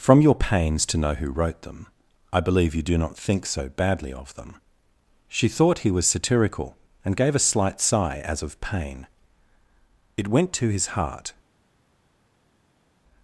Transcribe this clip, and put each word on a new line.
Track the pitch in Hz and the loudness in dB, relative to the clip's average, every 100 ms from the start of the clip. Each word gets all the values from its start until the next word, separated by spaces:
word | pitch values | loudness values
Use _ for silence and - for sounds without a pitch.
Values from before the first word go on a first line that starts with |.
| - | 8
From | 135 | 8
your | 151 | 8
pains | 120 - 98 80 78 - | 4 2 2 2 0 -2
to | 82 | 0
know | 76 | 0
who | 71 71 | -2 -4
wrote | 73 82 - | -2 -2 -4
them, | - 69 - _ _ _ _ | -16 -18 -20 _ _ _ _
I | 92 | 0
believe | 87 92 85 | 2 4 4
you | 78 | 0
do | 78 85 | 0 0
not | 80 | 0
think | - - 98 | -4 -4 -2
so | - - 67 | -2 -6 -6
badly | - 92 92 67 | -2 -2 -2 -6
of | 65 67 | -12 -14
them!" | - 57 - _ _ _ _ _ _ _ | -18 -18 -20 _ _ _ _ _ _ _
She | - 113 | -2 -2
thought | - 165 175 | 2 2 2
he | 110 | 0
was | 90 - | 2 0
satirical, | 90 - 123 104 - 65 _ _ _ | -2 0 2 2 -2 -10 _ _ _
and | 98 | -4
gave | 98 135 | 0 0
a | 143 - | 2 0
slight | 113 95 - | 2 0 0
sigh | - 110 85 69 | 0 2 0 -4
as | - 80 | -6 -6
of | 73 - | -8 -10
pain. | - 95 71 65 65 _ _ _ _ _ _ _ _ _ _ - | -6 -6 -6 -12 -18 _ _ _ _ _ _ _ _ _ _ -6
It | 101 | 0
went | 123 180 | 2 2
to | - 120 | -2 -2
his | 101 - - | -2 -4 -4
heart. | 76 - - - _ _ _ _ _ _ _ _ _ _ _ _ _ _ _ _ _ _ | -4 -6 -16 -18 _ _ _ _ _ _ _ _ _ _ _ _ _ _ _ _ _ _